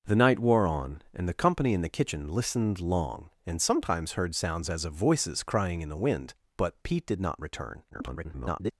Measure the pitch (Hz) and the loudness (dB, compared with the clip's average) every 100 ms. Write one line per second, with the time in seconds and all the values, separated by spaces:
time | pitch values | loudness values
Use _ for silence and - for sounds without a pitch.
0 | - 107 127 123 117 113 92 76 67 71 | 4 6 6 6 6 6 6 2 -4 -10
1 | - - 90 - 180 175 135 95 82 - | -12 -4 -4 2 2 4 2 2 0 -2
2 | 147 78 73 95 120 120 110 92 85 90 | -2 -2 -4 -2 0 2 2 0 0 2
3 | 73 53 80 _ - 82 - 294 - 85 | 0 -6 -14 _ -6 -2 2 2 0 -2
4 | 80 - 90 80 90 82 90 82 80 76 | -2 -2 -2 -2 -2 -2 -4 -4 -4 0
5 | 117 156 - 69 - 110 95 85 78 76 | 2 2 0 -6 -2 -2 0 -4 -6 -2
6 | 131 85 65 - _ - 87 _ - 170 | 0 -2 -6 -16 _ -4 -4 _ -4 -4
7 | - 98 92 - 78 - 57 50 _ - | -2 -2 -2 -4 -8 -8 -10 -10 _ -12
8 | - 64 76 67 62 80 - | -10 -8 -10 -6 -4 -2 -4